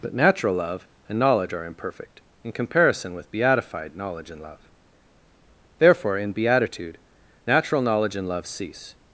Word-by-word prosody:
But - - -9
natural - - +3
love 90 0 -6 0.2
and 110 +2 -4
knowledge 130 -8 +2
are 85 -1 -6
imperfect 85 -1 -12 0.2
in - - -9
comparison 90 - +2
with 85 - -14
beatified 120 - 0
knowledge 85 -4 -10
and 80 -2 -16
love. 75 0 -18 1.1
Therefore, 160 - +5
in 100 0 -4
beatitude, 110 -6 0 0.5
natural 155 -2 +2
knowledge 110 -4 0
and 95 -2 -5
love 90 -2 -5
cease. - - -11
100 Hz, 145 wpm, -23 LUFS, 85-115 Hz, 1.1 s, Therefore